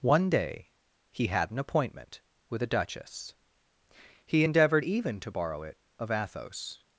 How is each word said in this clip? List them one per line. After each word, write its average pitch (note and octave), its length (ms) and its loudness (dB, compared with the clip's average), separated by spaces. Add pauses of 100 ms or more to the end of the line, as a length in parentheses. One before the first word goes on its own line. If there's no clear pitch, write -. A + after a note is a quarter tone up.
One E3+ 300 4
day, E2+ 400 -2 (400)
he B2 160 -2
had F2+ 240 0
an A2+ 80 -4
appointment - 600 -4 (280)
with A#2+ 140 -2
a A#2 100 -2
duchess, - 640 -6 (880)
he D#3 180 4
endeavored D#3 440 6
even E3 380 -2
to A2 100 -8
borrow D#2+ 340 -4
it D#2 140 -12 (240)
of A2+ 100 -4
Athos. - 720 -6 (160)